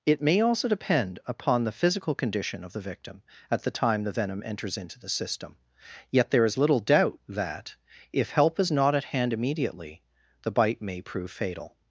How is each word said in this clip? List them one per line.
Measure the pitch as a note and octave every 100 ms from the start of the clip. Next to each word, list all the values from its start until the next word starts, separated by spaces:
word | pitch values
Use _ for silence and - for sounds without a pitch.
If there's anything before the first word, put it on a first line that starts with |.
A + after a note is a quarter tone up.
It | - D3+
may | D3 F#3+
also | A3+ A#3 -
depend | G#3 - D#3 F#2+ F2+ -
upon | B2 - B2
the | A#2
physical | - F3 F#3 F3
condition | C#3+ A#2 G2 - F#2
of | F2+
the | G#2+
victim | F#2+ E2+ - F#2+ _ - -
at | A#2
the | -
time | - B2 G#2+
the | G#2
venom | A#2 G2 F#2+
enters | A#2 G#2 G2+ G2+
into | F2+ -
the | F#2
system. | - F2 - - - _ _ - - -
Yet | B2+ A#2+
there | B2+
is | A2+ B2+
little | D3 C3
doubt | G#2 D3 A#2+ - -
that, | G#2 F2 D2+ - - _ - -
if | C#3 A#2
help | - D#3 -
is | F#3
not | C#3+ C#3
at | C#3+
hand | - C3+ B2
immediately, | A2+ B2 D#3 A2+ D#2+ D#2 D#2+ _ _ _ _
the | A2
bite | G#2 A2 A#2
may | G2+ F2+
prove | - F#2+ F2+
fatal. | - G2 E2+ D#2 _ _